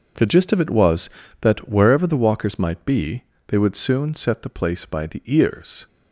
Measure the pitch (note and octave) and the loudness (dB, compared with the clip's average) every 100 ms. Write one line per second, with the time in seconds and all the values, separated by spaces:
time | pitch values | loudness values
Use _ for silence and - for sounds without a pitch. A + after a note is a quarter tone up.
0 | _ - A2 E3+ F#3 G3 D#3 G#2+ F2+ E2+ | _ -4 2 2 2 -2 0 2 4 2
1 | - - - _ A2+ G#2 - G#2 G#2 C#3+ | -4 -10 -20 _ 0 0 0 4 4 4
2 | F3 D3 A2 G#2+ G#2 - F2 E2 - C3 | 0 0 0 0 -4 -2 -4 -4 -2 -2
3 | D2+ A#2+ _ _ - G#2 G#2 - - C3 | -2 -6 _ _ -4 0 0 0 -2 -2
4 | D3 D#3 - A2 - - F2 F2 - D#2 | -2 -4 -4 -4 -8 -4 -4 -4 -6 -6
5 | D#2+ - - D3+ G#2+ - - - - _ | -6 -10 0 2 2 -2 -12 -14 -16 _
6 | _ | _